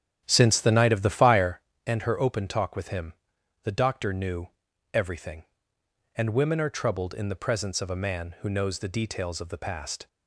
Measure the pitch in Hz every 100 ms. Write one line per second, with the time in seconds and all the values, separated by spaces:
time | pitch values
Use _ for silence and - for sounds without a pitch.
0 | _ _ - - 120 - 117 113 117 107
1 | 101 - 127 110 90 87 _ _ - 113
2 | 120 110 131 110 98 113 95 101 - 98
3 | 82 - _ _ _ _ - 98 131 -
4 | 104 95 95 87 90 _ _ _ _ 117
5 | 92 87 - 80 _ _ _ _ _ _
6 | _ - 113 110 151 160 151 - 123 95
7 | 90 - 101 95 - 113 101 - 90 92
8 | 98 90 85 - 104 98 98 92 101 113
9 | 110 - 90 85 85 - 104 85 76 -
10 | - _